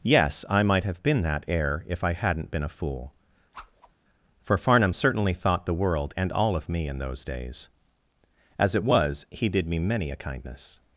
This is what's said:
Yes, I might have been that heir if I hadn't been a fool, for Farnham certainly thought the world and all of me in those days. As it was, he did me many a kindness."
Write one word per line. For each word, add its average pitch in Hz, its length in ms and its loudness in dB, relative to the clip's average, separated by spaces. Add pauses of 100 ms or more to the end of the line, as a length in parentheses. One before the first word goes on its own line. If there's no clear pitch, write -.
Yes, 107 460 2
I 101 140 4
might 98 200 4
have 95 200 -6
been 143 180 2
that 76 260 -2
heir 76 400 -2
if - 160 -4
I 87 100 0
hadn't 85 360 -2
been 78 140 -4
a 73 60 -4
fool, 65 440 -8 (1300)
for 101 160 2
Farnham 113 340 4
certainly 104 440 2
thought 90 320 0
the 87 80 0
world 82 420 0
and 92 140 -2
all 104 240 0
of 78 140 -4
me 85 180 -2
in 69 120 -6
those 65 260 -6
days. 64 440 -8 (880)
As 98 200 2
it 98 80 2
was, 85 460 2
he - 180 -2
did 90 180 0
me 82 140 0
many 90 320 -2
a 67 60 -8
kindness." - 640 -12 (160)